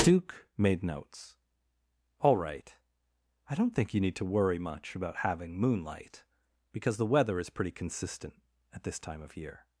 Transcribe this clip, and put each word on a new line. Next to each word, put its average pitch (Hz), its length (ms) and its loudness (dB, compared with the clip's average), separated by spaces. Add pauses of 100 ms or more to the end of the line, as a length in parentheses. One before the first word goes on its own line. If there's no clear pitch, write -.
Duke - 440 6 (100)
made 98 240 4
notes. - 560 -8 (800)
"All 143 160 6
right. 78 400 -6 (720)
I 143 60 -6
don't 233 220 0
think - 180 0
you 101 80 2
need 95 140 0
to 104 100 -4
worry 95 320 2
much 82 380 -8
about 92 220 -6
having 87 420 -2
moonlight, 90 640 -2 (480)
because 110 260 -4
the 113 80 0
weather 113 320 2
is 87 140 -4
pretty 92 180 -2
consistent - 720 -8 (320)
at - 80 -14
this - 160 -8
time 78 240 -10
of 73 160 -14
year. 76 300 -12 (140)